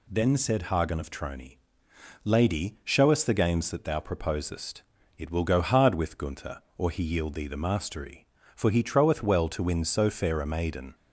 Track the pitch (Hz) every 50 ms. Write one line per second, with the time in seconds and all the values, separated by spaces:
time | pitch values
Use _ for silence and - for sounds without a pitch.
0 | _ - 95 110 113 127 139 135 - - 110 104 85 - 95 90 87 80 85 80
1 | 78 - - - 82 69 67 65 64 65 - _ _ _ _ _ _ _ _ -
2 | - - - _ _ 107 107 117 120 110 87 76 85 104 - _ _ - - -
3 | 135 147 156 143 - - 104 98 87 87 85 85 82 - - 82 - 82 78 76
4 | - - 87 - - 82 76 76 73 - - - - - - - _ _ _ _
5 | _ _ _ - - 73 82 87 87 87 92 90 82 - 127 131 135 127 92 82
6 | 80 76 - - 76 69 67 - - 65 64 - _ _ _ - 90 85 - -
7 | 85 80 85 82 78 78 71 80 73 71 71 71 80 90 98 101 - - - 82
8 | 71 64 - - _ _ _ _ _ _ _ - - 110 98 117 117 - - 139
9 | 147 160 151 - - 101 98 87 82 80 - - 90 87 87 82 82 - - -
10 | 107 107 - - 101 85 80 78 71 76 78 82 85 82 73 65 65 67 - _
11 | _ _